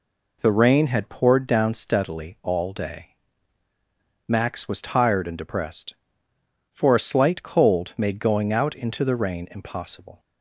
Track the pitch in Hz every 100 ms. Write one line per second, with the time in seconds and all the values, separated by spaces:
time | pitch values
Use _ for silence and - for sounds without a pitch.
0 | _ _ _ _ 117 104 120 139 151 120
1 | 104 - 123 131 131 117 110 110 - 110
2 | 95 80 78 - 90 90 92 95 80 78
3 | - _ _ _ _ _ _ _ _ _
4 | _ _ - 117 117 - - 131 - 127
5 | 120 98 85 85 80 98 78 - - _
6 | _ _ _ _ _ _ _ - 143 120
7 | - 135 143 180 - - 123 90 90 -
8 | 104 101 113 104 104 110 147 - 117 -
9 | 135 120 98 87 87 104 - 92 85 -
10 | - - _ _